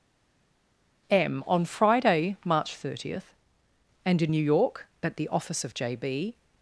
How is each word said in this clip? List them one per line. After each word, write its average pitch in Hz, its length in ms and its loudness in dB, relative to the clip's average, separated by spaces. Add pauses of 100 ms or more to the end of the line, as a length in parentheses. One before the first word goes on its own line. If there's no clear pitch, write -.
(1120)
M. 147 360 2
on 175 200 2
Friday, 208 800 2
March 156 280 0
thirtieth, 151 600 -10 (720)
and 175 160 2
in 156 100 0
New 156 120 2
York 151 440 2 (160)
at 165 140 -4
the 156 100 -4
office - 380 -4
of 123 100 -10
J 123 220 -4
B 135 400 -6 (240)